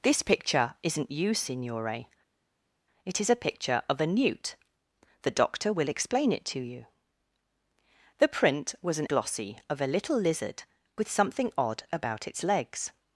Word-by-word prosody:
"This 280 +4 +5
picture - - +3
isn't 155 -5 -1
you, 185 +10 +1
Signore. 115 - -3 1.0
It 185 +2 -1
is 210 - +1
a 240 - +8
picture - - -1
of - - 0
a 155 - +3
newt. 215 +10 +1 0.7
The - - +1
doctor 210 - +2
will 155 -8 0
explain 250 - +2
it - - -2
to 135 - -3
you." 125 -1 -10 1.3
The - - +7
print 145 +1 +2
was 170 -3 -1
an 150 - -2
glossy 110 -7 -1
of 150 -1 -3
a 140 - 0
little 205 - +1
lizard 165 -5 -1 0.3
with 215 -1 -2
something 225 +4 +1
odd 110 0 0
about 115 -10 -3
its - - -6
legs. - - 0
155 Hz, 155 wpm, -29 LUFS, 130-210 Hz, 1.3 s, a